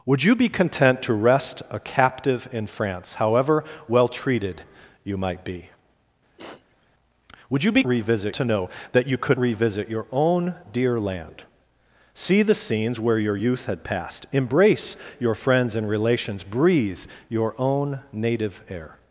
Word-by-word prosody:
Would 135 +2 +3
you 230 +7 +7
be 250 -2 +3
content 135 -10 +3
to 125 - 0
rest 125 +4 +2
a - - -7
captive 130 -1 0
in 110 -4 -6
France, 95 -4 -6
however 130 +8 +2 0.2
well 125 +1 +5
treated 115 - -3 0.4
you 100 0 -6
might 90 -1 -5
be? 90 -1 -11 1.8
Would 135 +6 0
you 225 - +4
be 135 - +5
revisit 115 -4 0
to 140 - -1
know 100 -6 -1 0.2
that 125 0 +4
you 130 -2 -1
could 135 +1 +1
revisit 115 -3 0
your 110 -1 -5
own 175 +6 +1 0.2
dear 125 -1 0
land, 95 -6 -7 0.7
see 195 +4 +3
the 215 0 +4
scenes 115 - -2
where 115 0 +1
your 105 -2 0
youth 125 +5 -2
had 90 -6 -6
passed, - - -6
embrace 170 - +3 0.2
your 120 -4 0
friends 125 -2 +2
and 110 -2 -3
relations, 110 -2 -1
breathe 115 - +2 0.3
your 110 -1 -1
own 135 +1 -1
native 110 -2 -3
air? 80 -6 -13
120 Hz, 150 wpm, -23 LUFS, 105-135 Hz, 1.8 s, you